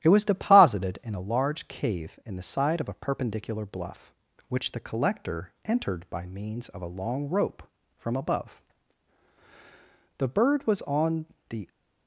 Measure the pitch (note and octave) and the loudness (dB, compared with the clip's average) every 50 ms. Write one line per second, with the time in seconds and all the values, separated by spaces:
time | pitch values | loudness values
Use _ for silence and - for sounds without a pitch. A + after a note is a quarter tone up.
0 | - D#3+ F#3+ G#3 G3+ - F#3+ - - - G3+ G3+ F3+ C3+ G#2+ F#2+ F#2+ F#2 F2+ - | 6 6 6 6 4 2 0 -2 6 8 10 10 10 10 6 0 -2 -4 -4 -6
1 | - A#2 G#2 F#2 F#2 G2+ A2+ B2+ C3+ C#3+ D3+ - - _ - - - B2 G2 E2+ | -8 -6 -6 -6 -4 -2 0 0 0 0 -2 -6 -10 _ -8 -4 -2 -2 -2 -2
2 | D#2 - - - _ A2 F#2+ F2+ F2+ - - C3+ C#3 D3+ E3+ F3 C#3 - F#2+ _ | -4 -8 -12 -16 _ -10 -8 -6 -4 -4 -2 0 0 0 0 -2 -4 -6 -8 _
3 | - - C#3 - C#3 A#2 G#2 A2 - - A2 G#2+ G#2+ G2 - F#2 F2 E2 D#2 - | -4 -4 -2 -2 -2 -4 -4 -4 -6 -6 -6 -6 -6 -8 -6 -8 -8 -8 -8 -14
4 | - - _ _ _ _ _ - _ _ B2+ B2+ - - - A#2+ - - - A2+ | -20 -20 _ _ _ _ _ -20 _ _ -4 -4 -4 -4 -8 -8 -8 -6 -4 -2
5 | C3+ F#3 G#3+ - _ - E2 E2 E2+ - _ _ _ - A3+ A#3+ - - F#2 E2+ | 0 -2 -2 -4 _ -6 -6 -6 -8 -10 _ _ _ -2 -2 -2 -2 -4 -6 -6
6 | E2+ _ - F2 F2 F#2 F#2 G2 G#2 G#2+ A2 A#2+ B2 - - G2 F2+ F2 F2+ F#2+ | -8 _ -8 -8 -8 -8 -10 -10 -8 -8 -8 -8 -10 -10 -10 -8 -8 -8 -6 -6
7 | F#2+ A2+ B2 C#3 D3 C#3 E3 G3+ F3 - - - - _ _ _ _ _ _ _ | -6 -4 -4 -6 -6 -4 -2 -2 -2 -2 -4 -12 -20 _ _ _ _ _ _ _
8 | - A#2+ A#2 C3+ D#3+ F3+ D#3 F2+ - A#2 - - _ _ _ _ _ _ _ _ | -6 -4 -4 -2 -2 -2 -4 -4 -4 -10 -18 -20 _ _ _ _ _ _ _ _
9 | _ _ _ _ _ _ _ _ _ - - - - - - - - _ _ _ | _ _ _ _ _ _ _ _ _ -20 -20 -20 -20 -20 -20 -20 -20 _ _ _
10 | _ _ _ - C#3 B2+ - G3+ A#3 C#4 D4 C#4 - A3 G#3 - - - C#3 D3 | _ _ _ -4 -4 -2 2 2 4 4 2 2 2 0 0 0 -2 -2 0 0
11 | D#3+ E3 E3 E3 D#3 _ - _ _ _ A#2 A2 F2+ - _ _ _ _ _ _ | 2 2 0 -2 -4 _ -18 _ _ _ -8 -8 -8 -10 _ _ _ _ _ _
12 | _ | _